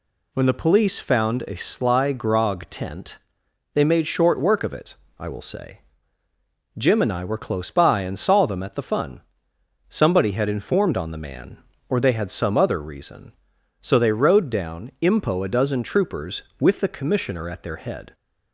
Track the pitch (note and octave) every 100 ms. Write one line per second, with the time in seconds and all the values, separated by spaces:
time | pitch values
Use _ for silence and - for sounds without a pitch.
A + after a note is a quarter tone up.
0 | _ _ _ C3+ C3 B2+ D#3+ G3+ G#3 -
1 | - A#2+ A2 B2 - - - - B2 B2
2 | C#3 C3 A2+ A2 A2 F#2 - - G2+ E2+
3 | - - _ _ _ _ _ D3 D3 E3+
4 | D#3 - E3+ D#3 D#3 G#3+ F#2+ C2 - -
5 | _ _ E2 A#1+ - - G1+ - _ _
6 | _ _ _ _ _ _ _ - B2+ C3
7 | A#2 F2+ F#2 - - F#2+ F2+ - E3 G#2+
8 | F#2 G2 - G3+ C#3+ F#2 F#2+ - - G#3+
9 | D#2 B1+ _ _ _ _ _ _ _ -
10 | D#3 F3+ A2+ G2 G#2 G#2 - F#3+ G3+ G#2
11 | E2 D#2+ D2 B1+ B1 - _ _ _ B2
12 | C3 A2+ G2+ - A2 A2 F3 F2 D2+ C#2
13 | - - - _ _ _ _ _ - B2
14 | A2+ G#2+ D3 G3+ D3 G#2+ E2 E2 A#2 _
15 | E3+ A3 - F#2 F#2+ A#2+ C#3+ C3 A#2 G3+
16 | F#3+ D#2+ D#2+ - - _ D3 - G3 -
17 | C3+ G3+ - F2 E2+ E2+ E2+ D#2+ - C#2
18 | - _ _ _ _